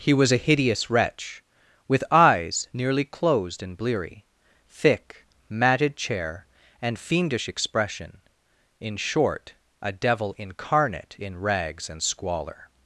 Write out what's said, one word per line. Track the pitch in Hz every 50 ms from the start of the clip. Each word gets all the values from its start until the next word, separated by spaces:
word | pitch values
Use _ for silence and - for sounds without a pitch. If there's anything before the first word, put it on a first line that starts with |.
| -
He | 147 143
was | 135 139 120
a | 127
hideous | 117 - - 151 143 135 123 107 - - -
wretch, | 117 117 104 - _ - - - - - _ _ _ _ _ _ _ _ _
with | - 131 131 - -
eyes | 147 165 170 151 117 90 82 87 - - - _ -
nearly | 123 123 131 135 139 139
closed | _ - - 175 170 147 113 92 87 85 -
and | 101 95 90
bleary, | - 110 123 120 101 85 - - 104 _ _ _ _ _ _ _ _ _ _
thick, | - - - 151 120 - _ _ - - _ _ _ _ _
matted | _ 107 110 120 127 131 131 147 147 143
chair, | - - - 117 95 85 80 80 92 - _ _ _ _ _ _ _
and | 120 120 117
fiendish | - - - 165 175 180 156 123 107 -
expression | - - - - - - 113 107 101 - - 85 - - - _ _ _ _ _ _ _ _ _ _ _ _
in | - 110 104
short, | 98 - - - 156 139 101 78 - _ - - _ _ _ _ _
a | - 104
devil | 98 - - 120 120 107 110 98 95 -
incarnate | 107 95 - - - - 151 151 151 127 90 73 - _ - -
in | 101 98 92 90
rags | 95 104 101 92 85 78 80 85 -
and | - 80 80
squalor. | - - - - - 90 87 82 73 76 - - - _ _ _ _